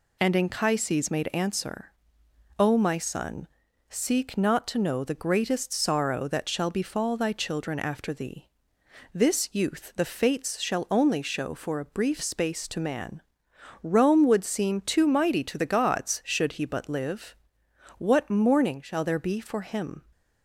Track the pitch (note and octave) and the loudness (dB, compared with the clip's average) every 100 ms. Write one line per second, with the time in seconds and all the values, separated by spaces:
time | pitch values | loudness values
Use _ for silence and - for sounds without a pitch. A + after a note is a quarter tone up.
0 | _ _ F#3 F3+ F3+ - A3 A3 - D#3 | _ _ 2 4 2 0 0 0 0 0
1 | - D#3 D3+ E3+ F#3+ - - - - _ | 0 -2 -2 -2 -2 -4 -8 -12 -16 _
2 | _ _ _ _ _ - G#3 A#3 F#3+ E3 | _ _ _ _ _ 2 4 6 2 0
3 | - - - - - _ _ _ _ - | -4 -6 -6 -8 -14 _ _ _ _ -10
4 | - B3 C4 - G3 A3+ - A#3+ F#3 C3 | 0 0 0 0 2 2 0 -2 0 0
5 | C3+ D3 D#3+ F#3+ A3+ B3+ - - - D3+ | -4 -4 0 0 2 -2 -2 -4 0 0
6 | C#3+ B2 C#3+ D#3 - - F3 F#3+ F#3 G#3+ | 0 -2 -2 -4 -4 -2 -2 -2 -4 -2
7 | A3+ A#3 A3 G#3+ - D3+ D#3+ D3+ D3+ C#3+ | -2 -2 -2 -4 -4 -4 -4 -4 -4 -6
8 | - C#3+ C3+ - _ _ _ _ _ - | -8 -8 -8 -12 _ _ _ _ _ -20
9 | - F3 C4 - - G3+ F#3 - - - | -14 2 2 2 -4 -2 -2 -4 -12 -4
10 | - - A#3+ C#4 - - - F3+ - G#3 | -4 2 0 2 -6 -8 -4 -4 0 4
11 | D4 D#3+ C#3 - C3+ D#3 - D3+ C#3+ - | 4 2 -2 -6 -6 -6 -6 -6 -4 -2
12 | B3 D4+ - - E3 E3 - - D#3+ B2+ | -2 -2 -6 -2 -2 -2 -8 -6 -4 -6
13 | - D#3+ _ _ _ _ - - D#3+ G3+ | -8 -12 _ _ _ _ -20 -12 2 4
14 | C4+ D#4 C#4+ G#3+ - - G3 G3 - D#4+ | 6 8 8 6 2 -2 0 0 0 2
15 | D#4 C#4 D#4+ E3 C3+ D#3 - G#3 A#3+ - | 4 4 2 0 -4 -4 0 2 2 0
16 | - - - - D3+ - D3 C3 - D3 | -2 -6 -4 -2 -2 -2 -4 -4 -4 -4
17 | C3+ G3+ - _ _ _ _ _ - - | -4 -6 -12 _ _ _ _ _ -20 -6
18 | F3 C#4+ - G#3 A3 C#4+ A#3 C3+ - E3 | 2 2 4 2 4 4 4 -2 -6 -4
19 | D#3+ E3 F3+ G#3 - G#3+ F#3 G#3+ E3+ - | 0 0 -2 -4 -6 -8 -6 -6 -6 -10
20 | _ _ _ _ | _ _ _ _